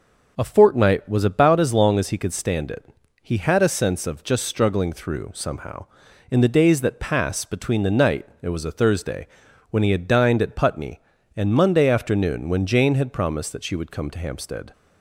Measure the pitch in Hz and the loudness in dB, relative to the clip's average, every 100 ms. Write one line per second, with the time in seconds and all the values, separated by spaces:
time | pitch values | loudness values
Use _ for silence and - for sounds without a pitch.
0 | _ _ _ - 120 - 208 123 101 98 | _ _ _ -8 0 6 6 6 4 4
1 | - 104 101 92 147 165 151 113 104 101 | 0 0 0 4 4 4 2 4 4 2
2 | 95 107 95 - - 87 71 - - _ | -2 -4 -4 -4 -4 -4 -6 -12 -16 _
3 | _ _ _ 113 151 190 185 - 101 90 | _ _ _ -4 0 2 2 0 -2 -2
4 | - 73 - 127 - - 110 98 90 80 | -6 -10 -4 -4 -4 0 0 0 -2 -4
5 | - 73 50 - - 73 - - - _ | -8 -8 -8 -10 -8 -8 -12 -16 -18 _
6 | - _ _ 127 120 147 165 156 123 - | -20 _ _ 2 4 4 4 4 0 -4
7 | - 147 78 - - 101 - 113 98 107 | -4 -4 -2 -6 -8 -8 -2 0 2 2
8 | 131 73 - _ 87 85 78 - 113 98 | 2 0 -8 _ -8 -6 -8 0 2 2
9 | - 50 - _ _ _ _ 110 104 95 | -4 -10 -14 _ _ _ _ 0 2 0
10 | 90 120 123 117 107 - 139 - 69 - | 0 2 4 2 -2 0 -2 -2 -12 -12
11 | _ _ _ - 101 120 190 165 139 120 | _ _ _ -4 0 2 2 4 2 2
12 | - 101 90 62 71 90 95 123 139 135 | 0 0 0 -2 -2 -2 0 2 2 0
13 | 131 - 85 78 - - - 87 80 - | -2 -4 -4 -4 -8 -12 -8 -8 -8 -8
14 | 71 87 85 64 - - 50 _ _ _ | -10 -8 -10 -10 -12 -12 -14 _ _ _